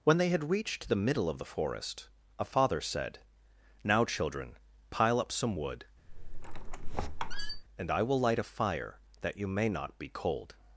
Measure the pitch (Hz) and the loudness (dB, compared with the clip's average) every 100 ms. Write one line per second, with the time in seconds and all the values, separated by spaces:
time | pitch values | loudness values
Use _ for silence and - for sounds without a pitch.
0 | - 165 180 175 147 196 220 - - 104 | 6 6 4 2 0 -2 -2 -8 0 2
1 | 107 147 82 69 - - 76 55 - - | 2 2 0 -2 -6 -4 -4 -4 -8 -12
2 | - - - - - 131 131 80 - - | -16 -20 -20 -8 -2 2 2 0 -2 -4
3 | 64 - - - - - - - 104 107 | -6 -10 -20 -20 -20 -20 -20 -6 2 4
4 | 117 - 78 69 62 - - - - - | 4 0 -2 -4 -10 -16 -20 -20 -12 2
5 | 113 120 - - 120 90 69 64 - - | 4 4 -2 -2 -2 -2 -4 -6 -14 -20
6 | - - - - - - - - - - | -12 -8 -2 -2 -2 -2 -2 2 2 2
7 | - - - - - - - - 85 80 | 0 0 2 4 2 -2 -10 -8 -2 0
8 | 113 135 120 113 104 - 107 78 55 - | 2 4 4 2 -2 -2 0 0 -6 -12
9 | - - 92 98 98 98 110 85 71 - | -20 -6 -6 -4 -2 2 0 0 -6 -10
10 | 69 - 90 65 - - - | -12 -4 -2 -2 -6 -20 -20